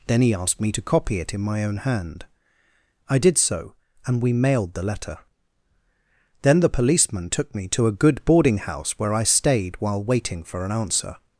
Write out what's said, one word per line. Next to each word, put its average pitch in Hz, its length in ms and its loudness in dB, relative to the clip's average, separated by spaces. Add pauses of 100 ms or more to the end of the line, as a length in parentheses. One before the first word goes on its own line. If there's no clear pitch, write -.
Then 120 140 2
he 120 120 4
asked 90 280 -2
me 107 100 0
to 104 120 -6
copy 117 380 0
it 80 140 -8
in 101 60 -4
my 107 240 -2
own 104 140 -4
hand. 98 460 -4 (840)
I 135 100 2
did 175 180 4
so, - 380 -2 (320)
and 123 160 0
we 123 100 2
mailed 120 420 2
the 90 80 -6
letter. 98 360 -6 (1200)
Then 156 180 6
the 170 80 4
policeman 120 600 0
took - 260 -6
me 98 140 -6
to 117 180 0
a 113 60 2
good 135 320 2
boarding 147 340 4
house - 400 -8
where 104 160 -2
I 113 100 0
stayed 107 560 0
while 104 220 -2
waiting 104 420 -2
for 90 200 -8
an 98 80 -4
answer. - 440 -4 (240)